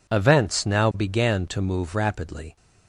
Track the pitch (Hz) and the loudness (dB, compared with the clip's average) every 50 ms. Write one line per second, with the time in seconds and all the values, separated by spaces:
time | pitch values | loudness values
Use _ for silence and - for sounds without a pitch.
0 | _ _ 113 107 98 127 156 147 110 87 - - - 104 101 104 110 110 107 101 | _ _ 0 2 4 6 6 6 4 0 -4 -4 -2 0 2 2 2 2 0 0
1 | 107 95 95 113 120 120 107 92 90 85 - 101 98 92 92 92 90 80 87 107 | -4 -2 0 0 0 0 0 -2 -2 -4 -4 -4 -2 -2 -2 -2 -4 -4 -2 -2
2 | 107 107 101 - 82 73 76 76 80 78 - _ _ _ _ _ _ | -2 -2 -2 -4 -10 -10 -10 -12 -12 -14 -18 _ _ _ _ _ _